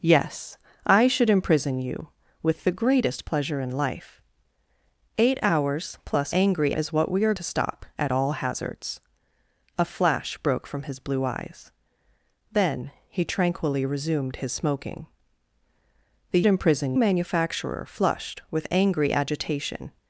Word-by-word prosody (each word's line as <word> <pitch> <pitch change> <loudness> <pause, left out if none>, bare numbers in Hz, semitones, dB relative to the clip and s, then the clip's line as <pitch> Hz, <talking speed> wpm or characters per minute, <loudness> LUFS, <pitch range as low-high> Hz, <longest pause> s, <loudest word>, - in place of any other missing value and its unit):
"Yes, 165 -4 +3 0.3
I 215 +6 +7
should 255 -3 +3
imprison 155 -9 +3
you, 130 +4 -6 0.3
with 160 0 0
the 185 - +3
greatest 235 - +1
pleasure 145 -2 -2
in 130 - -4
life. 135 +1 -4 1.0
Eight 250 +4 +5
hours 150 0 0
plus 140 +2 -1
angry 180 -5 +3
is 155 +1 -2
what 155 0 +2
we 190 +3 +1
are 215 -1 +4
to 185 -4 -8
stop, - - -3
at 145 -3 -1
all 135 +3 +1
hazards!" 130 -4 -5 0.8
A - - +4
flash - - 0
broke - - -1
from 140 0 -7
his 135 -2 -8
blue 135 0 -2
eyes. 125 - -7 0.8
Then 145 -10 0 0.2
he 175 -3 -1
tranquilly 160 -8 0
resumed 140 -2 -2
his 130 -2 -4
smoking. 155 +3 -3 1.2
The 180 - +4
imprison 155 -9 +3
manufacturer 175 -6 0
flushed - - -2
with 160 0 -2
angry 180 -5 +3
agitation. 145 0 -2
155 Hz, 130 wpm, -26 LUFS, 140-185 Hz, 1.2 s, I